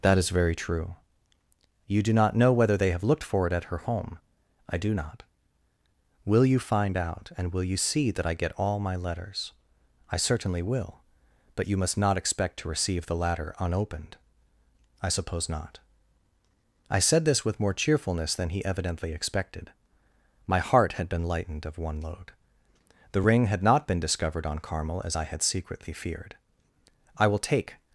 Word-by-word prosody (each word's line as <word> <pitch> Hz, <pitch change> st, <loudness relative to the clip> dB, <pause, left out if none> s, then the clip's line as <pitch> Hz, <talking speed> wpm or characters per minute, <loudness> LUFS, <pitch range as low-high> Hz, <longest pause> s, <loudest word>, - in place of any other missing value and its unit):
"That 95 Hz, -1 st, +6 dB
is 90 Hz, -1 st, +3 dB
very 85 Hz, -2 st, +2 dB
true." 85 Hz, +2 st, -5 dB, 0.9 s
"You 105 Hz, +1 st, +2 dB
do 110 Hz, +1 st, +2 dB
not 110 Hz, 0 st, +5 dB
know 125 Hz, +2 st, +7 dB
whether 115 Hz, -4 st, +5 dB
they 95 Hz, -2 st, +3 dB
have 85 Hz, -, -4 dB
looked 150 Hz, +2 st, +3 dB
for 95 Hz, -4 st, 0 dB
it 85 Hz, -, -2 dB
at 85 Hz, -1 st, -1 dB
her -, -, -6 dB
home?" -, -, -5 dB, 0.5 s
"I 85 Hz, -, -3 dB
do 105 Hz, +5 st, -1 dB
not." 100 Hz, -, -7 dB, 1.0 s
"Will 115 Hz, +6 st, +6 dB
you 130 Hz, -1 st, +4 dB
find 105 Hz, -4 st, 0 dB
out, 85 Hz, -3 st, -5 dB
and 90 Hz, -1 st, -4 dB
will 90 Hz, -1 st, -2 dB
you 95 Hz, +1 st, -2 dB
see 145 Hz, -, +2 dB
that 85 Hz, -, -4 dB
I 85 Hz, -, 0 dB
get 85 Hz, 0 st, -3 dB
all 100 Hz, +1 st, -1 dB
my 95 Hz, -2 st, -3 dB
letters?" 90 Hz, +1 st, -6 dB, 0.6 s
"I -, -, -3 dB
certainly 95 Hz, -8 st, +1 dB
will, 120 Hz, +7 st, -4 dB, 0.5 s
but -, -, -3 dB
you 100 Hz, -, +1 dB
must 90 Hz, 0 st, 0 dB
not 100 Hz, -1 st, +3 dB
expect -, -, -1 dB
to -, -, -9 dB
receive 85 Hz, +2 st, -1 dB
the 85 Hz, -, -3 dB
latter 85 Hz, -3 st, -3 dB
unopened." 90 Hz, -3 st, -4 dB, 0.9 s
"I -, -, -2 dB
suppose 85 Hz, -1 st, -1 dB
not." 75 Hz, -2 st, -9 dB, 1.1 s
I 100 Hz, -, +2 dB
said 160 Hz, -, +6 dB
this 145 Hz, -8 st, +4 dB
with 110 Hz, -1 st, -2 dB
more 100 Hz, -2 st, +1 dB
cheerfulness 90 Hz, -, +1 dB
than 90 Hz, -2 st, -3 dB
he 95 Hz, +2 st, -4 dB
evidently 90 Hz, -4 st, -4 dB
expected. 85 Hz, -, -5 dB, 0.7 s
My -, -, +2 dB
heart -, -, +5 dB
had -, -, -5 dB
been 85 Hz, 0 st, -3 dB
lightened 80 Hz, -3 st, -5 dB
of 75 Hz, +1 st, -10 dB
one 80 Hz, -2 st, -6 dB
load. 90 Hz, +3 st, -12 dB, 0.8 s
The 95 Hz, -, +1 dB
ring 115 Hz, +4 st, +6 dB
had 105 Hz, -3 st, -1 dB
not 115 Hz, +8 st, +6 dB
been 90 Hz, -3 st, 0 dB
discovered 80 Hz, 0 st, -1 dB
on 75 Hz, -1 st, -4 dB
Carmel 80 Hz, +3 st, -5 dB
as 85 Hz, -1 st, -2 dB
I 80 Hz, -1 st, -1 dB
had -, -, -9 dB
secretly -, -, -1 dB
feared. -, -, -9 dB, 0.8 s
"I 105 Hz, -, +6 dB
will 105 Hz, 0 st, +1 dB
take -, -, -1 dB
90 Hz, 180 wpm, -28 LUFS, 85-105 Hz, 1.1 s, know